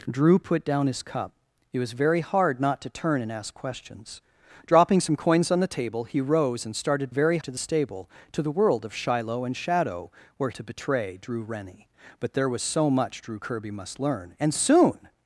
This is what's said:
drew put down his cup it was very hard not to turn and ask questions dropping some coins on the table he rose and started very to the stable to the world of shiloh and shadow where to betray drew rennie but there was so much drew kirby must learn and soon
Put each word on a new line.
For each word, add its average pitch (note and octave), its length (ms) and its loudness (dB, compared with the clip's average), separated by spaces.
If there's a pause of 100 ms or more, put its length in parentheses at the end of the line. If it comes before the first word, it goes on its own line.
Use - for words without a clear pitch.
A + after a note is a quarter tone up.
drew D3+ 300 6
put - 260 -2
down C#3+ 220 0
his B2+ 160 -4
cup G#2 300 -8 (400)
it B2+ 60 -2
was B2 120 -4
very D3+ 300 2
hard E3 380 0
not C#3 220 0
to - 80 -12
turn D3+ 320 -2
and A2+ 100 -6
ask A2 220 -10
questions - 680 -12 (440)
dropping E3+ 340 6
some D#3+ 160 2
coins E3+ 360 2
on F3 80 2
the F3+ 80 0
table A#2 380 -4
he C#3 160 -2
rose C3+ 440 0
and A2 100 -8
started C#3+ 360 -2
very D3+ 340 0
to - 80 -10
the B2+ 80 -10
stable B2 520 -4 (240)
to D#3+ 100 -2
the D3+ 80 -2
world C#3+ 340 2
of G#2 100 -12
shiloh A#2+ 500 -2
and B2 120 -4
shadow C3 540 -2 (260)
where C3 140 -2
to A#2 140 -12
betray A2 540 -4
drew A#2 240 -6
rennie G#2 460 -12 (320)
but - 140 -4
there C3+ 160 2
was A#2+ 140 -4
so D#3 260 2
much B2+ 320 0
drew A2 180 -10
kirby A2 320 -8
must G2+ 280 -12
learn A#2 400 -4
and D3+ 140 2
soon - 560 4 (160)